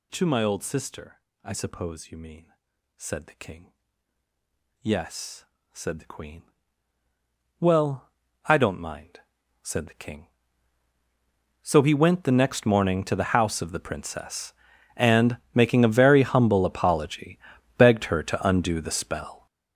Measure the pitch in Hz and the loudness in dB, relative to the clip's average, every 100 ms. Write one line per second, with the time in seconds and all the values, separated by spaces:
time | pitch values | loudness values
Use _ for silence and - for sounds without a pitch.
0 | _ - 180 127 107 101 - 139 - - | _ -4 0 0 0 -2 -4 -6 -8 -16
1 | - _ _ _ - 98 - - 87 80 | -20 _ _ _ -12 -10 -10 -8 -10 -10
2 | - 82 80 78 80 _ _ _ _ _ | -16 -18 -18 -20 _ _ _ _ _ _
3 | - 80 76 _ - 80 90 _ _ _ | -12 -12 -12 _ -20 -18 -20 _ _ _
4 | _ _ _ _ _ _ _ _ 107 98 | _ _ _ _ _ _ _ _ -4 -4
5 | 80 - - - _ _ _ - 90 80 | -4 -14 -16 -18 _ _ _ -12 -10 -10
6 | - - 76 82 _ _ _ _ _ _ | -14 -16 -16 -18 _ _ _ _ _ _
7 | _ _ _ _ _ _ 170 165 151 131 | _ _ _ _ _ _ 2 2 0 -6
8 | _ _ _ _ - 151 117 87 82 76 | _ _ _ _ 0 2 2 0 -10 -12
9 | 76 - _ _ _ _ - 92 76 - | -18 -20 _ _ _ _ -8 -8 -8 -18
10 | - 76 78 _ _ _ _ _ _ _ | -18 -18 -20 _ _ _ _ _ _ _
11 | _ _ _ _ _ _ - 156 139 143 | _ _ _ _ _ _ 2 4 4 4
12 | 165 180 - 127 139 - 113 101 95 92 | 2 2 2 2 2 -2 0 2 2 -2
13 | - 92 87 123 107 - 87 85 - 73 | -4 -4 0 0 0 -4 -8 -10 -10 -12
14 | - - - - - _ _ _ _ - | -10 -14 -12 -14 -14 _ _ _ _ 0
15 | 120 113 120 120 _ 120 117 127 120 110 | 2 4 2 -2 _ 2 4 4 4 6
16 | 131 143 127 131 117 101 92 - - 82 | 6 6 4 2 4 2 0 0 0 0
17 | 76 - - - - - _ - 123 113 | -4 -12 -16 -20 -20 -20 _ 6 6 6
18 | - 80 - - 98 92 85 82 78 - | -2 -4 -4 -2 0 0 0 -4 -6 -8
19 | - 78 76 - _ _ _ | -6 -8 -10 -18 _ _ _